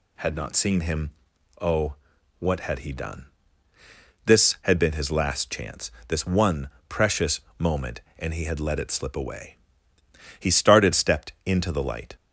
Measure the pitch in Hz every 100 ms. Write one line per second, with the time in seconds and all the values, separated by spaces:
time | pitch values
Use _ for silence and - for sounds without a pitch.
0 | _ - 80 78 71 - 101 92 82 78
1 | 73 - _ _ _ - 87 80 76 -
2 | _ _ _ _ 90 90 - 69 73 65
3 | 53 - - _ _ _ _ _ - -
4 | - _ - 110 - - - 87 82 76
5 | 73 78 73 67 - - 55 - - -
6 | - 80 - 92 107 78 67 _ _ -
7 | 107 - 80 - _ - 85 73 62 60
8 | _ - 82 80 78 76 76 73 69 -
9 | - - 64 50 - _ _ _ _ _
10 | _ - - - 95 - - 107 98 80
11 | - 80 - _ - 92 90 73 67 58
12 | - - _